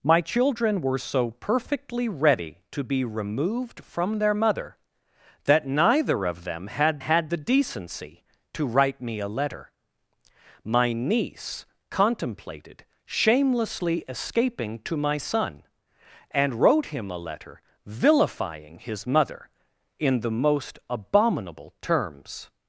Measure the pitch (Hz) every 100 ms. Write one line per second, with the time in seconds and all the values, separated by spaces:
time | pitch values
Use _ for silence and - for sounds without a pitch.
0 | 147 165 165 240 269 240 226 202 131 131
1 | - 135 120 - - 240 - 285 - 240
2 | 240 156 151 113 82 - _ - 120 135
3 | 123 110 101 110 170 240 247 - - -
4 | 185 214 214 208 220 170 - _ _ _
5 | _ _ _ _ - 156 135 143 180 285
6 | 233 120 92 87 87 82 95 - 151 147
7 | 147 165 160 165 147 269 269 107 85 -
8 | 76 - _ _ _ - 135 120 139 -
9 | 120 107 101 113 143 - - _ _ _
10 | _ _ _ _ - - 104 123 120 117
11 | 131 233 131 - - - - _ _ -
12 | 214 240 139 104 - 78 78 - _ _
13 | _ - 214 254 277 247 220 - 175 170
14 | - 127 - 233 254 - 107 110 - 156
15 | 147 147 - 226 139 73 _ _ _ _
16 | - - _ 143 139 117 170 311 - 139
17 | 101 87 85 78 80 73 _ _ - 110
18 | 220 311 185 - 92 78 76 85 - 104
19 | 123 147 139 - - _ _ _ _ _
20 | 147 127 117 113 147 147 - - - 120
21 | 101 202 226 127 92 78 78 _ - 160
22 | 92 71 - - - _